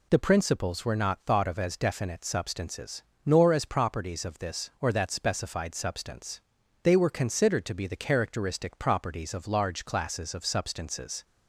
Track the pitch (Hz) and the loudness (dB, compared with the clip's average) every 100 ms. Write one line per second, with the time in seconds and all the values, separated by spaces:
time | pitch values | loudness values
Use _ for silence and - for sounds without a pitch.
0 | _ 160 - 202 - 139 92 87 120 107 | _ 2 6 4 6 0 0 -2 -2 0
1 | 101 92 - 107 98 85 90 - 110 - | 0 0 2 2 2 -2 -4 0 -2 0
2 | 98 85 - 98 - - 87 - - - | -6 -6 -4 -4 -2 -6 -6 -8 -12 -14
3 | _ _ 143 156 170 156 - 139 117 - | _ _ 4 6 8 4 0 0 0 -2
4 | 90 82 92 76 85 - - _ 127 104 | -6 -6 -8 -8 -8 -8 -10 _ 0 0
5 | 92 - - 95 - - 82 - 92 - | -2 -2 -2 -2 -6 -6 -6 -4 -6 -6
6 | - 60 - - _ _ _ _ 170 185 | -12 -12 -12 -14 _ _ _ _ 4 6
7 | 175 - 123 - 214 156 - 95 95 - | 4 0 -2 4 4 4 -2 -6 -4 -6
8 | - 135 110 - 98 - 92 - - 95 | 0 2 2 -2 -4 -4 -8 -4 0 0
9 | 92 85 78 95 101 104 98 87 - 101 | -2 -8 -8 -8 -2 0 0 -4 -4 -4
10 | 80 - 80 87 - 104 - - 78 - | -2 -6 -8 -6 -2 -2 -4 -8 -8 -8
11 | 64 - _ _ | -8 -12 _ _